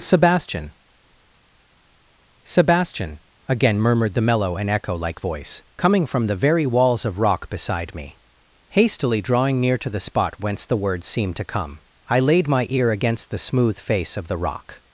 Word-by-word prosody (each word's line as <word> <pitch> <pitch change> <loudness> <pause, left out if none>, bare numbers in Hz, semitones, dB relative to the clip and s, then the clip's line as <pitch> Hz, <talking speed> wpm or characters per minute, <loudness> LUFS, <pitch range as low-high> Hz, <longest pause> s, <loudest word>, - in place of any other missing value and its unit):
Sebastian! 175 - +3 1.7
Sebastian!" 170 - +2 0.3
again 125 -4 +2
murmured 115 -2 +1
the - - +1
mellow 110 -6 +1
and 100 0 -4
echo 105 -3 -2
like 85 -1 -6
voice, - - -4
coming 180 -1 +3
from 125 -4 -1
the 105 - -1
very 150 - +2
walls 125 -1 +2
of 110 -6 -4
rock 105 -1 0
beside 85 -1 -3
me. 70 -4 -13 0.5
Hastily 145 - +2
drawing 130 +2 +1
near 125 0 +2
to - - -6
the - - -5
spot - - -1
whence 105 -1 -1
the 125 - -1
words 95 -5 -2
seemed 95 -8 0
to - - -5
come, 70 +1 -7 0.3
I 125 - +3
laid 150 +4 +3
my 130 -4 +1
ear 130 -3 +1
against 115 +2 -1
the - - -5
smooth 120 -6 +1
face 100 -5 -1
of 95 -5 -7
the - - -4
rock. - - -7
115 Hz, 170 wpm, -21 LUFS, 100-130 Hz, 1.7 s, Sebastian